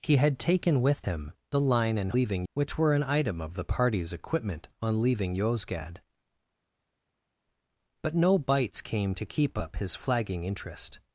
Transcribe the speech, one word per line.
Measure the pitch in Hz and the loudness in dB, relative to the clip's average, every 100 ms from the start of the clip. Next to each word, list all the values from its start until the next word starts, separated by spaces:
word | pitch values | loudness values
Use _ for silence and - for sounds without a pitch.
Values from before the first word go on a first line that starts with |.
He | - | 4
had | 143 147 135 | 4 4 2
taken | - 180 175 139 | 2 2 4 4
with | 127 147 | 4 2
him | - 82 73 - _ | -2 -4 -6 -12 _
the | 143 | 0
line | 139 120 113 110 | 4 4 2 2
and | 95 | 2
leaving | 127 120 92 90 | 2 2 0 -2
which | - 143 - | -2 -2 2
were | 156 | 2
an | 147 | 2
item | 135 147 131 85 | 2 0 0 -2
of | 80 | -4
the | 90 | -6
party's | 87 - 123 107 85 | -2 2 2 2 -2
equipment | 87 - 160 110 80 - _ | -8 -4 -2 -2 -6 -10 _
on | 113 110 | -2 2
leaving | 120 113 92 92 | 2 2 0 0
Yozgad; | 107 117 - 85 80 87 _ _ _ _ _ _ _ _ _ _ _ _ _ _ _ _ _ _ _ _ | 0 -2 -4 -6 -8 -14 _ _ _ _ _ _ _ _ _ _ _ _ _ _ _ _ _ _ _ _
but | 151 | -2
no | 165 175 190 | 2 4 2
bites | 135 139 123 - | 2 0 0 -4
came | - 107 98 | -4 -2 -2
to | 95 | -2
keep | 104 - 143 - | -4 0 0 -2
up | 82 - | -6 -4
his | 98 | -4
flagging | - - 120 110 87 | -4 -2 -2 -2 -4
interest. | 90 98 87 78 - - _ | -4 -4 -6 -10 -12 -14 _